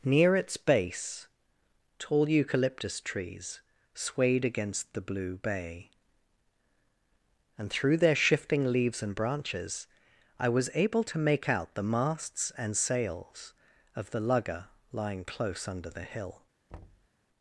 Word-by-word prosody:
Near 160 +7 +7
its 190 - 0
base 90 - +1 0.7
tall 150 0 +3
eucalyptus 135 -4 +1
trees - - -7 0.3
swayed 125 0 +2
against 110 -5 -2
the 110 - -5
blue 95 -1 -6
bay; 90 -3 -6 1.6
and 105 -1 -8
through 140 +8 +3
their 165 -3 +6
shifting 145 -2 +4
leaves 120 -2 +1
and 105 -2 -4
branches 125 +8 -3 0.5
I 125 - +2
was 125 +1 +2
able 225 +2 +3
to 165 - -5
make 150 -2 +2
out - - 0
the 105 - -3
masts 120 +9 -1
and 105 -3 -4
sails 120 +1 -1 0.4
of - - -8
the 115 - -4
lugger 105 -6 -1 0.2
lying 105 -5 -5
close - - -5
under 90 -3 -8
the - - -10
hill. - - -10
125 Hz, 125 wpm, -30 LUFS, 105-145 Hz, 1.6 s, Near